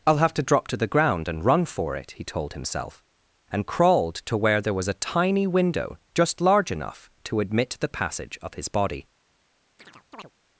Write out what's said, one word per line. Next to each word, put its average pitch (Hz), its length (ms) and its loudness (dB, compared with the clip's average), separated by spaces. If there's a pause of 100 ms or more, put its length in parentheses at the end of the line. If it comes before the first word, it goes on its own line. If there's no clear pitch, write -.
"I'll 156 100 4
have 156 180 4
to 147 80 0
drop - 260 2
to 117 80 -2
the 107 100 0
ground 120 400 2
and 80 180 -4
run 160 200 4
for 78 300 -4
it," 67 160 -10
he - 120 -12
told 78 300 -4
himself, - 500 -8 (480)
and 101 160 -2
crawled 151 480 2 (100)
to - 100 -2
where 107 260 2
there 104 120 -2
was 92 140 -2
a 98 80 -2
tiny 196 500 0
window 180 520 0 (180)
just - 260 2
large 190 300 4
enough 73 380 -8 (160)
to 110 140 -2
admit 107 400 -2
the 147 80 -2
passage - 540 -6
of - 140 -12
his - 120 -8
body. 92 400 -2 (1500)